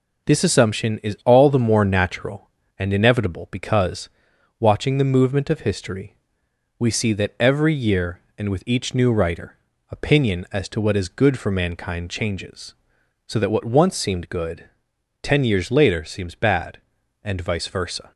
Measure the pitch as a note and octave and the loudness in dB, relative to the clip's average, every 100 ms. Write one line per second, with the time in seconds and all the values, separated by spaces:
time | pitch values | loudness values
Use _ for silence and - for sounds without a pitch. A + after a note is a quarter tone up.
0 | _ _ - D3+ F3 - A2+ - A#2 G#2+ | _ _ 0 2 4 4 2 2 -4 -4
1 | G#2+ G2+ - B2+ C#3+ C#3 A2+ G#2+ G2+ F#2+ | -6 -4 4 6 6 4 2 4 4 2
2 | F2+ - F2+ G#2+ _ _ _ _ F#2+ G2 | 0 -4 -12 -12 _ _ _ _ -2 4
3 | A2 B2 G#2 D#2+ - G2 - G#2+ F2+ - | 4 4 -2 -6 -12 -12 -2 0 0 -4
4 | - _ _ _ _ _ A2 G2+ C#3 C3+ | -16 _ _ _ _ _ 2 2 0 0
5 | C#3 C3 B2+ C#3 C#3 D#3 A2 F#2 - F#2+ | 2 4 4 0 -2 -4 -4 -6 -8 -12
6 | G2 _ _ _ _ _ _ _ A#2+ - | -12 _ _ _ _ _ _ _ -2 0
7 | A#2 G#2 G2+ _ A#2+ C#3+ D#3 D3+ A2+ F#2+ | -2 0 -2 _ 2 4 0 0 0 0
8 | F2 F2 _ - G#2 F#2+ - B2 - B2+ | -2 -8 _ -8 -6 -4 -2 -4 -2 0
9 | B2 A2 F2 E2+ - _ _ _ _ - | 2 2 0 -2 -12 _ _ _ _ -10
10 | - D3+ B2 F2 F#2 G#2 F#2 A#2 G#2 G2+ | 2 2 2 -2 -6 -8 -6 -2 0 0
11 | F2+ - C#3 B2+ G#2+ F#2 F2 F2 - F2 | -2 2 2 2 -4 -2 -2 -6 -8 -8
12 | F2 - A2 F#2 - - - _ _ _ | -8 -6 -6 -6 -12 -18 -20 _ _ _
13 | _ _ _ A2+ G2+ G#2+ A#2 B2+ F#3+ - | _ _ _ -2 0 -2 2 2 2 0
14 | - F2+ E2+ F2+ E2 E2+ - _ _ _ | -4 -4 -6 -8 -8 -10 -18 _ _ _
15 | _ _ - C#3+ B2 G2 F2+ C3 C#3+ E2+ | _ _ -2 0 2 0 0 4 4 2
16 | D#2 - E2+ - A2 F2+ - - _ _ | -6 -12 -12 -2 0 0 -4 -16 _ _
17 | _ _ G#2+ F#2 E2+ E2+ - F#2+ F2+ - | _ _ -8 -6 -4 -4 -4 -6 -6 -8
18 | - | -14